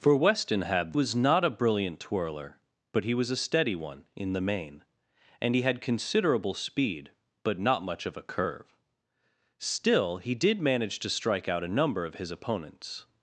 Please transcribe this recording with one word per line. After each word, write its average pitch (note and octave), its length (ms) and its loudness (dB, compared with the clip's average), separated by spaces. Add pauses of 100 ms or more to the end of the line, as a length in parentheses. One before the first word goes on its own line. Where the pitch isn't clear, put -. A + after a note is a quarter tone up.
For C#3+ 140 8
Weston C#3 480 2
had F2 300 0
was C3 240 0
not D3 280 4
a C3+ 140 -2
brilliant G2+ 400 2
twirler, D#2 640 -6 (320)
but A2 100 2
he G#2+ 100 -2
was A#2+ 160 0
a B2+ 160 -2
steady D#3+ 300 0
one, D2+ 300 -8 (100)
in F#2+ 200 -4
the F#2+ 60 0
main, F2 440 -4 (560)
and A#2+ 160 0
he B2 60 2
had B2 180 0
considerable A#2+ 760 0
speed, F2+ 560 -4 (320)
but G#2 160 0
not G2+ 240 2
much F2+ 240 -6
of F2 100 -6
a E2+ 60 -12
curve. - 500 -4 (840)
Still G#2 600 2
he A#2+ 180 -4
did G3 240 2
manage B2+ 400 0
to G2+ 100 -4
strike - 380 -2
out F2 160 0
a F2 100 -4
number A#2+ 300 0
of D#2+ 100 -8
his F2 160 -8
opponents. - 760 -8 (160)